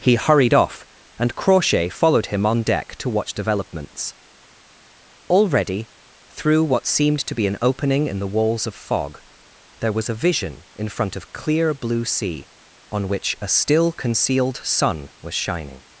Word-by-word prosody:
He 125 -2 +5
hurried 135 0 +5
off, - - +3 0.4
and 120 0 0
Crawshay 185 - +3
followed 115 - +3
him 100 -1 -2
on 115 +2 +2
deck - - -1
to - - -6
watch - - -2
developments. 100 -8 -4 1.1
Already, 130 - +2 0.4
through 155 +1 +2
what 130 -6 0
seemed 150 0 +3
to - - -3
be 110 -3 0
an 100 0 -2
opening 135 +3 +1
in 100 - -5
the 100 0 -4
walls 110 +2 0
of - - -6
fog, 70 +1 -5 0.6
there 115 - 0
was 110 +2 -3
a 115 - -2
vision 110 - -1
in 105 - -5
front 100 -1 -4
of - - -12
clear 155 0 0
blue 115 -3 -3
sea 90 - -2 0.4
on 105 -2 -3
which 100 0 -2
a - - -5
still 160 +10 +4
concealed 130 -1 +1
sun 70 -3 0
was - - -8
shining. 70 -7 -4
115 Hz, 160 wpm, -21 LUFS, 100-145 Hz, 1.1 s, He